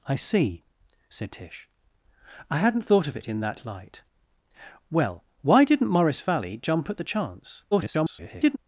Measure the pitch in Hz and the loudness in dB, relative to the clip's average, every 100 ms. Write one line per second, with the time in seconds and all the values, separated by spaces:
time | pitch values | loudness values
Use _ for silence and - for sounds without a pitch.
0 | - 139 - 214 120 85 _ _ _ _ | -4 -4 0 0 0 -4 _ _ _ _
1 | _ - 104 - - - - _ _ _ | _ -12 -12 -12 -16 -18 -20 _ _ _
2 | _ _ - - - 147 220 233 - 202 | _ _ -20 -20 -6 0 2 0 4 4
3 | 147 - - 107 107 - 117 95 85 - | 4 -6 -6 -4 -4 -6 -12 -12 -16 -20
4 | _ _ _ _ _ _ - - _ 160 | _ _ _ _ _ _ -20 -20 _ 0
5 | 117 87 _ _ 135 226 285 302 220 175 | 0 -4 _ _ 4 6 6 4 2 2
6 | 165 143 - 165 90 110 - 165 147 202 | 2 0 -2 -2 -4 -6 -2 -2 -2 -8
7 | - 220 165 - - - _ 202 - 160 | -6 -4 -6 -10 -18 -20 _ -2 0 -2
8 | 160 - - - 302 - | -2 -4 -16 0 0 0